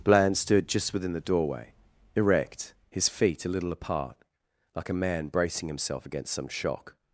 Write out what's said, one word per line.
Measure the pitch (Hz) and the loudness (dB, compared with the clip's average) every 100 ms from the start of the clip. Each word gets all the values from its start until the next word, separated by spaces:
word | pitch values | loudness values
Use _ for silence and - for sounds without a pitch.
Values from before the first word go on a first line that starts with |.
Bland | - 101 98 98 | 8 6 6 2
stood | - 101 85 | 4 2 4
just | 107 - | -2 -2
within | 101 90 | -4 -4
the | 85 | -4
doorway, | 78 90 76 64 57 - _ _ - | 0 0 0 -4 -10 -20 _ _ -6
erect, | 110 101 87 - - - _ _ | 0 4 4 2 -10 -14 _ _
his | 95 - | -2 -2
feet | - 107 78 | 2 2 2
a | 90 | -4
little | 92 87 | -2 -2
apart, | 82 - 82 65 - _ _ _ _ _ | -6 -4 -4 -4 -10 _ _ _ _ _
like | 82 - | -10 -4
a | |
man | 90 92 85 76 | -2 0 -2 0
bracing | 90 87 - 80 | 0 0 -2 -6
himself | 71 - 65 65 | -6 -6 -6 -6
against | 71 - | -8 -6
some | - 64 | -8 -6
shock. | - 80 - - _ _ | -4 -4 -4 -12 _ _